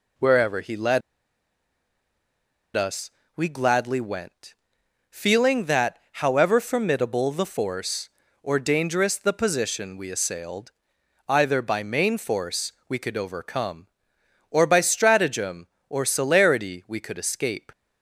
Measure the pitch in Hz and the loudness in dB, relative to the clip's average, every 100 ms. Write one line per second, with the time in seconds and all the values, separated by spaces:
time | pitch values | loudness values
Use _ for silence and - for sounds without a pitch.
0 | _ _ 131 127 110 98 95 107 113 127 | _ _ 4 4 4 -4 -8 -4 0 0
1 | - _ _ _ _ _ _ _ _ _ | -2 _ _ _ _ _ _ _ _ _
2 | _ _ _ _ _ _ _ 107 98 - | _ _ _ _ _ _ _ -2 -2 -6
3 | - _ _ - 165 135 127 123 120 131 | -12 _ _ -6 -6 0 2 2 0 -4
4 | 107 95 87 _ - _ _ _ _ _ | -4 -8 -8 _ -20 _ _ _ _ _
5 | _ - 208 226 254 262 156 139 120 _ | _ -4 2 4 4 2 0 2 2 _
6 | _ - 143 131 175 233 - 247 208 131 | _ -2 2 4 6 4 2 -2 0 0
7 | 120 123 135 151 190 - 101 92 - - | 0 0 -2 -2 -4 -2 -4 -4 -6 -8
8 | - _ _ _ - 143 131 151 165 170 | -10 _ _ _ -2 0 2 0 0 -2
9 | 196 - 202 196 226 143 107 - 95 95 | -2 0 -2 0 -2 0 -2 -4 -10 -10
10 | 95 92 - 87 85 90 117 _ _ _ | -8 -4 -4 -6 -8 -12 -14 _ _ _
11 | _ _ - 143 143 135 113 107 107 127 | _ _ 0 0 2 0 0 -4 -2 -2
12 | 196 226 - 104 87 - - _ _ 127 | 0 -2 -2 -4 -2 -6 -8 _ _ -6
13 | 120 107 95 87 - 135 107 82 92 _ | -4 -6 -8 -10 -6 -6 -6 -8 -20 _
14 | _ _ _ _ _ 151 165 175 170 - | _ _ _ _ _ 2 4 4 4 2
15 | 220 220 165 117 98 87 87 _ _ 139 | 4 6 2 -2 -6 -8 -18 _ _ -4
16 | 131 - 135 175 190 127 98 90 _ 110 | -2 -2 2 4 6 2 -2 -12 _ -10
17 | - 90 - - 131 104 - _ _ _ | -8 -8 -6 -4 -4 -4 -12 _ _ _